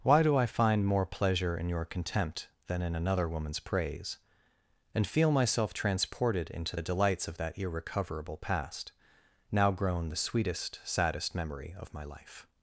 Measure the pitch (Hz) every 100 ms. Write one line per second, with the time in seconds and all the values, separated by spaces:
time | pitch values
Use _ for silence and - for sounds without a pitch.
0 | 123 151 156 143 120 - 113 107 101 98
1 | 95 - 98 90 90 85 87 85 82 90
2 | 82 107 82 - - _ - 90 87 82
3 | 90 92 82 80 78 76 - 95 80 -
4 | - - _ _ _ _ _ _ _ -
5 | 101 156 160 143 120 - 107 - 107 92
6 | - - 120 95 80 80 85 85 80 90
7 | 101 92 - 82 80 87 92 82 - 101
8 | 95 78 76 78 - 87 67 - - _
9 | _ _ _ _ _ 104 101 92 95 87
10 | 82 78 - 117 101 85 - - - -
11 | 85 76 - 90 80 69 78 92 - 78
12 | 73 73 - - - _